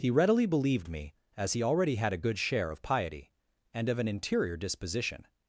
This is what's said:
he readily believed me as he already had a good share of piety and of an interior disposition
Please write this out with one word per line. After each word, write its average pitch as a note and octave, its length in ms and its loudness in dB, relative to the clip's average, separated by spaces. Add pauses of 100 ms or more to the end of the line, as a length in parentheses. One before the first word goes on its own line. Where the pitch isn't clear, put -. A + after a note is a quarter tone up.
he B2+ 80 2
readily G3+ 380 4
believed C3+ 420 2
me D2 240 -8 (240)
as G2 160 -2
he A#2 100 0
already D3 340 2
had G#2 180 0
a E2+ 100 -6
good A2+ 160 0
share F#2 340 -2
of D#2 140 -8
piety E2+ 480 -4 (420)
and A#2 140 -2
of B2 100 0
an A#2 120 0
interior G2+ 480 -2
disposition F#2+ 680 -6 (240)